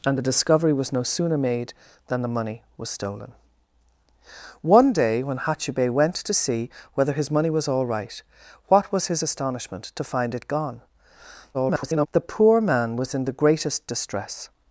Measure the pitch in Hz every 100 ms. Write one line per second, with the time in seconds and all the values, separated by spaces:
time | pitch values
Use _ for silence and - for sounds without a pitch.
0 | 139 135 127 127 - 156 160 139 127 131
1 | 123 - 170 151 131 120 120 - - _
2 | _ 123 120 117 110 113 _ - 113 -
3 | 101 104 113 - _ _ _ _ _ _
4 | _ _ - - - - 156 214 269 180
5 | 117 113 135 131 156 151 - 135 123 123
6 | 156 - - 208 - 113 120 - - -
7 | 139 143 139 151 165 156 147 131 123 110
8 | 107 - _ _ - - _ 196 - 190
9 | - 160 160 - 135 123 - 95 - -
10 | 143 131 120 120 - 147 151 117 _ _
11 | _ _ - - - 135 131 - - 160
12 | 147 165 - - 214 226 214 123 117 117
13 | 131 135 131 123 151 156 151 - - 117
14 | - 101 98 - - _ _